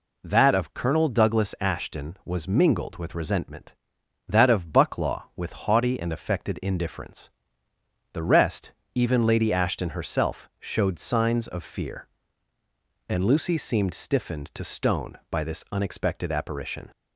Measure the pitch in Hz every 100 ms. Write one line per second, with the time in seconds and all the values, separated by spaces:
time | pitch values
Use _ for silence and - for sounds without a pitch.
0 | _ _ 87 107 135 95 85 - 123 156
1 | 160 117 110 110 104 - 95 85 - 76
2 | 73 92 - 90 90 107 175 85 65 -
3 | 82 85 82 98 82 73 - _ _ _
4 | _ _ - 107 127 107 82 127 147 -
5 | 76 50 - - 87 - - 113 123 127
6 | 85 80 - 98 - 87 98 92 82 -
7 | 60 - - _ _ _ _ _ _ _
8 | _ 85 82 160 87 - - _ _ 123
9 | 120 123 113 113 110 92 90 - 87 87
10 | 80 - 90 - - _ - - 98 87
11 | - 117 113 117 113 87 - - 71 50
12 | - _ _ _ _ _ _ _ _ _
13 | - 92 98 151 - 165 - 113 98 -
14 | - 135 - 78 71 - - - 120 85
15 | 62 - _ 82 76 80 - 98 98 -
16 | 90 - 82 76 - 71 - - - _
17 | _